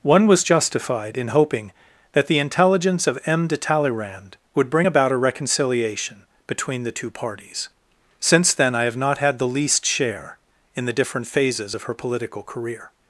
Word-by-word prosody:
One 185 +9 +6
was 190 -4 +6
justified 125 - 0
in 120 -2 -4
hoping 145 -9 +1 0.4
that 145 - +3
the 155 -3 +3
intelligence 180 +4 +2
of - - 0
M. 165 +1 +1
de 150 -2 -2
Talleyrand 110 -11 -3 0.2
would 140 - +1
bring 165 +4 +3
about 145 -8 +4
a 130 - +1
reconciliation 125 -4 -1 0.2
between 130 -3 -5
the 115 - -5
two 120 0 -8
parties. 100 -5 -8 0.5
Since 170 +2 +6
then 125 -2 +2
I 120 - +1
have 120 0 -2
not 140 +1 0
had 145 -3 +1
the 130 - 0
least 140 +1 +2
share - - -2 0.4
in 130 - -5
the 120 - -2
different 125 -3 -2
phases 120 -6 -1
of - - -8
her 120 - -6
political 120 -5 -7
career." 115 -1 -10
130 Hz, 175 wpm, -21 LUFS, 120-150 Hz, 0.5 s, One